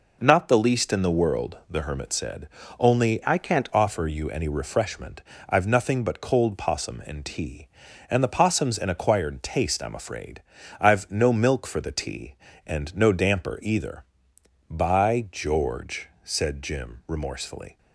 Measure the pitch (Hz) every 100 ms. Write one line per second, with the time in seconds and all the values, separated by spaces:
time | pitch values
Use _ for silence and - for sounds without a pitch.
0 | _ _ 131 160 - 120 117 123 - 101
1 | 92 82 82 62 60 - _ 80 69 67
2 | - - 55 - - - - - 120 120
3 | 117 110 - 170 - 165 - 107 107 -
4 | 80 78 78 80 80 73 - - 101 -
5 | - - _ - - 95 95 123 - 131
6 | 110 - - 127 117 101 - 78 - 58
7 | - 73 69 - 73 64 - _ - -
8 | - 123 131 - 180 - 139 110 95 90
9 | - 104 78 67 - 143 113 - 60 53
10 | - 57 50 - _ - - - 104 104
11 | - 104 123 113 123 131 - 78 71 -
12 | - 55 57 - - - - 78 73 90
13 | 110 90 95 98 - - 104 107 64 -
14 | _ _ _ _ _ _ _ 80 82 92
15 | 104 120 104 - 76 78 67 62 - -
16 | - _ - - 76 69 69 73 60 58
17 | - 80 69 67 - - 50 _ _